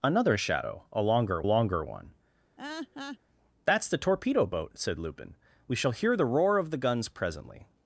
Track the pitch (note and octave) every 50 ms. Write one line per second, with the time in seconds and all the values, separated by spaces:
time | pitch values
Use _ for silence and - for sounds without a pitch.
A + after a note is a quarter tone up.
0 | - C#3 E3+ A3+ B3 F#3 A2 G2+ - - E2 C2+ A#1+ A1+ - - - _ - A2
1 | G#2 G#2 A2+ A#2+ A#2 G2+ F2+ E2 D#2 G2+ G#2+ A2+ A#2 G2+ F2+ E2 D2+ B1 G#1+ G1+
2 | G1+ - - _ _ _ _ _ _ _ _ - C4+ D4 D#4 D#4+ D#4 _ _ C#4+
3 | C#4 C#4 C4+ _ _ _ _ _ _ _ _ _ _ - F#3+ G#3+ - - - C#3
4 | - F#3 F#3+ F#3 - B3+ C#4 A#3+ A#2+ F#2 F#2 E2 D#2 - - - - A2 F2 D#2+
5 | E2 D#2+ D2 - - G1+ E2+ _ _ _ _ _ _ - B2+ - - C3+ A#2 -
6 | G#3 A3+ B3 G3+ D#3 A#2 A#2+ D3 F3 G3 G#3 G3+ F3 D#3 D#3+ D#3 D3 B2+ B2 A#2+
7 | A2+ - _ - - F2 D#2 D2 A#1+ A#1 - - - _ _ _ _